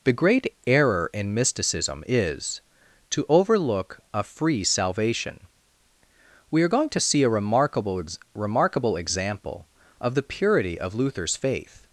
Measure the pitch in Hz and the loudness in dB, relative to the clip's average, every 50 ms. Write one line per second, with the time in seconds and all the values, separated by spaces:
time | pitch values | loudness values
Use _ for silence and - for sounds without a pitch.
0 | _ 135 123 - 156 185 233 - - - _ _ _ 123 127 143 147 127 101 85 | _ 0 2 2 2 2 2 2 0 -4 _ _ _ 2 4 4 4 4 2 0
1 | 85 - - 104 101 101 104 113 131 - - - 101 - - 82 - - 71 73 | -2 -4 -4 -6 -4 -2 -2 0 0 0 -2 -2 -4 -2 -2 -2 -4 -6 -6 -10
2 | - - 123 120 98 82 71 - - - - - _ _ _ _ _ _ _ _ | -4 0 0 2 2 0 -4 -6 -8 -10 -10 -12 _ _ _ _ _ _ _ _
3 | _ _ - 147 - - 147 175 190 - 226 202 170 123 104 95 95 _ - - | _ _ -4 -4 2 4 4 4 6 4 2 2 2 0 0 -2 -2 _ -14 -20
4 | _ _ - 107 101 - - - 156 160 156 104 90 - - 104 95 92 92 110 | _ _ -4 -4 -4 -4 -6 -2 0 0 0 0 0 0 0 0 0 0 0 0
5 | 107 117 113 - - - - - - _ _ _ _ _ _ _ _ _ _ _ | 0 0 0 -2 -6 -8 -10 -14 -20 _ _ _ _ _ _ _ _ _ _ _
6 | _ _ _ _ _ - _ - _ _ - 160 170 170 233 262 311 302 - - | _ _ _ _ _ -20 _ -20 _ _ 2 2 2 4 4 2 2 0 0 -2
7 | - - - 147 135 120 110 104 101 104 110 123 143 143 - 131 104 101 92 92 | 0 2 2 4 4 4 2 2 0 2 2 2 2 2 0 -2 -2 -2 -4 -4
8 | 85 85 87 - - _ _ 104 104 101 107 127 165 185 - - 120 113 92 85 | -6 -8 -12 -16 -18 _ _ -6 -4 -2 2 2 0 2 0 0 0 0 0 -2
9 | 85 80 87 92 92 101 104 - - - - 87 - _ _ _ _ _ _ _ | -4 -4 -4 -2 -2 -4 -6 -6 -8 -10 -10 -12 -14 _ _ _ _ _ _ _
10 | - 123 127 143 135 - - - 190 208 214 160 101 90 85 80 85 95 101 113 | -4 -2 -2 -2 -4 -4 -6 -2 0 2 2 2 0 0 -4 -4 -6 -6 -2 -2
11 | 131 135 - 101 85 - - - - 135 120 90 - - - - - _ | -2 -2 -2 -4 -4 -4 -4 -2 -2 -2 -2 -4 -6 -12 -20 -20 -20 _